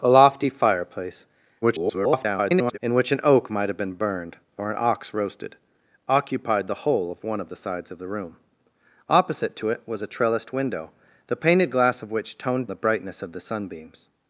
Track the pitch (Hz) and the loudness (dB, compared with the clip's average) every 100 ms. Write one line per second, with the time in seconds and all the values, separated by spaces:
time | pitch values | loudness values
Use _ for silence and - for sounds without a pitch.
0 | 123 131 135 - 139 - 117 92 87 - | 8 10 8 6 -4 2 2 2 -2 -8
1 | 92 - - _ _ _ 117 127 - 95 | -10 -10 -20 _ _ _ 0 2 -2 0
2 | 104 156 107 98 101 180 123 - 120 120 | 0 0 0 0 2 2 0 -2 0 0
3 | 123 139 147 135 - 104 101 95 98 90 | 2 0 4 4 4 -2 -2 -2 -6 -2
4 | 104 92 85 - _ - 104 107 117 110 | -4 -4 -8 -14 _ -8 -6 0 0 0
5 | - 107 101 - - - _ _ _ _ | -4 -4 -4 -6 -14 -14 _ _ _ _
6 | - 135 139 131 - 107 95 101 151 120 | 0 0 0 -6 0 -2 0 -4 0 0
7 | 87 87 107 107 87 90 101 90 85 87 | -2 -6 -6 -6 -6 -8 -8 -8 -8 -12
8 | 92 104 87 - _ _ _ _ _ _ | -8 -8 -10 -16 _ _ _ _ _ _
9 | - 156 180 151 110 - 107 - - 107 | 2 2 4 -4 -4 -4 -4 -4 -6 -8
10 | 104 - 117 113 - 131 135 90 80 _ | -8 -2 0 0 -2 -4 -4 -4 -10 _
11 | _ _ _ - 160 180 165 127 123 120 | _ _ _ -2 2 4 2 2 2 0
12 | 107 110 101 - 135 127 117 95 110 110 | -6 -6 -6 -8 -4 -4 -4 -2 -2 -2
13 | 95 - 92 87 - 107 98 82 80 - | -4 -10 -10 -10 -8 -6 -6 -10 -16 -20
14 | - _ | -20 _